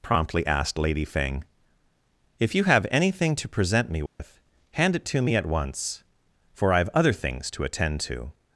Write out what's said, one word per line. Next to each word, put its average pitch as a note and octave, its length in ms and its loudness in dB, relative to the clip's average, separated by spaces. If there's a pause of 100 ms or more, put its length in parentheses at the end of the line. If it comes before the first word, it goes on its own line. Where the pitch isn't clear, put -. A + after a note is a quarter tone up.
promptly E2+ 460 0
asked D2 320 0
lady D#2 260 0
Feng; C2+ 380 -4 (960)
"if A2+ 160 0
you G3 100 2
have B2+ 260 4
anything E3 460 2
to - 120 -10
present G#2+ 420 0
me D#2+ 120 -4
with, - 360 -12 (340)
hand F3 220 2
it E3+ 120 -4
to C3+ 160 0
me A#2+ 120 2
at F2+ 120 0
once, D2+ 560 -4 (500)
for F#2+ 200 2
I've F2 160 4
other D#3+ 240 2
things C2 380 -6
to - 140 -6
attend D2+ 360 -2
to." A#1+ 320 -8 (220)